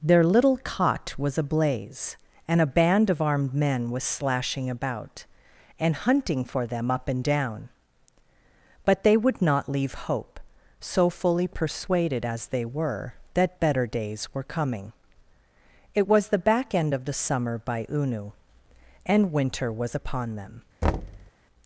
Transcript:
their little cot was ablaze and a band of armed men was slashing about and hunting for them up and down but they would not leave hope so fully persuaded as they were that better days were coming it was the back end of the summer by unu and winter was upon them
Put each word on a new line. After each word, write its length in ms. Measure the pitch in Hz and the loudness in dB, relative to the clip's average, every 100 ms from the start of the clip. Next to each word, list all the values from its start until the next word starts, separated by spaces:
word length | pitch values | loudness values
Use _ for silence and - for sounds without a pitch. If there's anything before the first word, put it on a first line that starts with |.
their 200 | 151 170 | 6 6
little 340 | 170 214 269 254 | 6 6 4 2
cot 500 | - - 170 113 - - | -4 0 0 0 -6 -4
was 180 | 143 147 | -2 -2
ablaze 800 | 143 156 156 117 107 123 - - _ _ - | -2 0 0 -2 -6 -14 -14 -16 _ _ -2
and 120 | 170 | 2
a 60 | |
band 460 | 151 170 165 196 214 | 4 4 4 4 2
of 100 | 151 | 2
armed 320 | 151 143 139 | 2 2 0
men 380 | 139 147 127 120 | 0 0 0 -2
was 120 | 123 | -4
slashing 640 | - - 139 127 - - 127 | -6 -4 -2 -2 -2 -4 -4
about 580 | 120 135 117 98 - - - _ - - - | -4 -4 -6 -10 -16 -20 -20 _ -20 -20 -2
and 160 | 165 | -2
hunting 480 | 151 226 277 262 135 | 0 2 2 2 -4
for 220 | 123 135 | -2 -4
them 240 | 117 117 120 | -4 -4 -2
up 180 | 127 - | -2 -2
and 160 | 127 | -2
down 460 | 135 147 131 107 110 _ _ _ _ _ _ _ _ _ _ _ - | 0 0 -2 -6 -14 _ _ _ _ _ _ _ _ _ _ _ 0
but 180 | 190 | 4
they 140 | 214 220 | 4 4
would 240 | 240 - | 2 2
not 300 | 165 139 135 | 2 2 0
leave 260 | 139 135 | -2 -2
hope 440 | - - 127 - - - - _ _ | -6 -4 -4 -6 -18 -18 -20 _ _
so 300 | - - 175 | -4 2 2
fully 380 | - 180 170 180 | 2 0 2 -2
persuaded 760 | - 160 - - 180 170 127 | -2 -4 -4 -2 0 0 -2
as 220 | 117 117 - | -4 -6 -4
they 160 | 127 | -4
were 520 | 117 139 160 101 104 - - | -4 -4 -4 -4 -8 -12 -4
that 260 | - 180 - | 0 0 2
better 280 | 160 131 120 | 0 2 0
days 420 | 120 107 107 - | -2 -4 -8 -8
were 80 | 135 | -10
coming 500 | 135 165 143 110 98 - _ - _ _ _ _ _ _ _ | -6 -2 -2 -4 -10 -18 _ -20 _ _ _ _ _ _ _
it 120 | - 196 | -2 4
was 200 | 214 202 | 4 4
the 120 | 196 | 0
back 360 | 214 226 269 | 2 2 2
end 180 | 180 156 | 0 0
of 140 | 135 | -2
the 80 | 135 | -4
summer 440 | 139 - 135 120 117 | -6 -2 -2 0 -4
by 280 | 120 117 - | -4 -6 -2
unu 440 | 147 139 110 101 - _ - _ - - - | -2 -2 -2 -8 -16 _ -20 _ -20 -20 -12
and 260 | - 208 196 | 0 2 4
winter 400 | 147 135 - 120 | 2 0 -2 -4
was 240 | 110 120 | -2 -4
upon 400 | 147 - 131 117 | -4 -4 -4 -4
them 280 | 107 95 113 _ _ - - - - - _ _ _ | -8 -10 -16 _ _ 0 0 -8 -16 -20 _ _ _